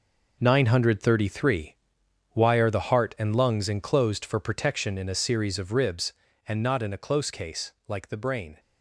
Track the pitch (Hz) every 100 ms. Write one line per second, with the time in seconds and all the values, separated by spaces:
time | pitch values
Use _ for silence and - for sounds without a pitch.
0 | _ _ _ _ 120 135 123 127 117 107
1 | - 113 101 - 147 92 76 _ _ _
2 | _ _ _ 113 113 117 113 104 - 127
3 | 110 - 107 110 127 110 101 101 - 147
4 | 117 101 - 107 - - 147 - 107 95
5 | 95 92 - 117 104 92 92 120 120 87
6 | - _ _ _ - 107 120 131 107 98
7 | - 147 135 - 85 - - _ - 101
8 | - 110 127 127 82 80 _ _